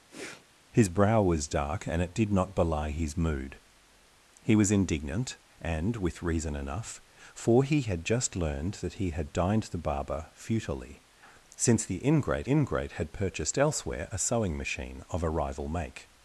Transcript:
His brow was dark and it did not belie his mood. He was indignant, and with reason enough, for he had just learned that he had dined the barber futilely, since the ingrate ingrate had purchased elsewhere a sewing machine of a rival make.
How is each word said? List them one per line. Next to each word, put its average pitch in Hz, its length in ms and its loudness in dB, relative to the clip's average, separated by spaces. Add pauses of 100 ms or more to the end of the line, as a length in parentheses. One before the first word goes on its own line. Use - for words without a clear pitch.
(720)
His 110 180 4
brow 101 340 4
was 82 240 2
dark 73 400 -2
and 82 140 0
it 87 120 -2
did 107 180 0
not 95 240 2
belie 78 360 0
his 76 260 -4
mood. 71 420 -2 (840)
He 110 140 4
was 104 160 6
indignant, 85 680 0 (240)
and 85 360 0
with 87 260 -2
reason 82 320 0
enough, 71 460 -8 (340)
for 117 280 4
he 147 180 2
had 92 240 -4
just 120 300 0
learned 80 400 -2
that - 180 -6
he 92 180 -2
had 76 220 -6
dined 101 300 2
the - 140 -8
barber 71 560 -4
futilely, 71 720 -6 (520)
since - 300 4
the 95 200 -4
ingrate 110 440 2
ingrate 110 460 0
had - 200 -4
purchased - 440 -4
elsewhere 135 540 0
a 95 80 -6
sewing 104 380 0
machine 65 520 -8
of 82 140 -2
a 82 60 0
rival 71 380 -2
make. 76 440 -6 (140)